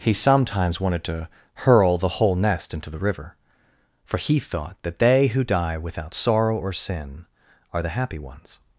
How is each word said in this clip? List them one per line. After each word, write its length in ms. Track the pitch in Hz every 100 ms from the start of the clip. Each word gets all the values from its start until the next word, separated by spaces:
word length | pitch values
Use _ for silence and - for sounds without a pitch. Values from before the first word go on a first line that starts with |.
He 120 | 117
sometimes 680 | 104 139 139 123 101 90 85
wanted 220 | 95 87
to 260 | 82 82 80 _ _ -
hurl 420 | - 117 92 87
the 180 | 92 -
whole 180 | 107
nest 380 | 90 104 87 -
into 160 | 80 76
the 80 | 78
river, 400 | 98 92 78 _ _ _ _ _ _ _ _
for 100 | 92
he 240 | - 147
thought 380 | - 85 78 -
that 160 | 85 -
they 300 | 120 131 135
who 160 | 123
die 320 | 131 95 85 80
without 380 | 82 - 80
sorrow 420 | - - 110 113 113
or 160 | 95
sin 540 | 92 - 87 71 71 - _ _ _ _
are 80 | 85
the 160 | 82 92
happy 200 | 127 78
ones. 420 | 69 69 - - _